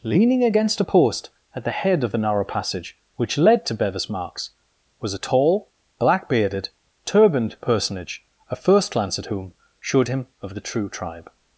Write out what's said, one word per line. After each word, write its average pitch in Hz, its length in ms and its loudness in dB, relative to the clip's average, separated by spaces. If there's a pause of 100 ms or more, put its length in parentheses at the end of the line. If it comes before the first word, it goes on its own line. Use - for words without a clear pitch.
Leaning 240 400 2
against 214 380 0
a 196 40 0
post 143 460 2 (260)
at 123 100 -8
the 113 60 -2
head 170 340 0
of 107 80 -4
the 117 80 -2
narrow 107 260 0
passage - 540 -6 (180)
which 117 220 -4
led 208 260 4
to - 100 -4
Bevis 98 360 -2
Marks 90 400 -8 (500)
was 98 140 -6
a 98 80 -8
tall, 156 500 0 (300)
black 160 280 2
bearded, 98 420 -2 (360)
turbaned 151 560 4
personage, 98 640 -4 (240)
a - 60 -4
first - 360 2
glance 104 280 -2
at 101 60 -10
whom 95 280 -6 (260)
showed 127 280 2
him 131 180 -4 (160)
of 95 140 -12
the 104 40 -6
true 101 300 -4
tribe. 82 400 -10 (280)